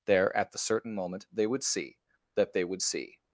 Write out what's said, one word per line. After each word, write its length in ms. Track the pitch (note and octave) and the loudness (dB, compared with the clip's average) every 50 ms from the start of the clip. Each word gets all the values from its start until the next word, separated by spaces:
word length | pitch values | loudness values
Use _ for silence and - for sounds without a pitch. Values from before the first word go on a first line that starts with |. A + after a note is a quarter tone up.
| _ | _
There, 300 | - G2+ F#2 F#2+ G#2+ - | 4 4 4 4 4 2
at 160 | G#2 G2 - | 0 -2 -2
the 60 | - | -6
certain 360 | - - - A2 A2+ - A#2 G#2+ | -8 -2 0 0 0 0 -4 -6
moment, 340 | G2+ F#2 F2+ F2+ G2 - _ | -4 -4 -4 -6 -8 -10 _
they 160 | - G#2+ G#2+ | -2 0 0
would 160 | A2 B2+ C3 - | 0 0 -2 -2
see 340 | - - F#2+ C#2+ B1+ - _ _ _ _ _ _ _ _ | -2 -2 -2 -4 -6 -12 _ _ _ _ _ _ _ _
that 180 | G#2 G2+ - - | 0 0 2 2
they 100 | F#2+ F2+ | -2 0
would 200 | F2 F#2+ F#2+ | 0 -2 -4
see. 380 | - - - D#2+ A#1 G1+ - _ _ _ | -4 -4 -2 -4 -6 -8 -16 _ _ _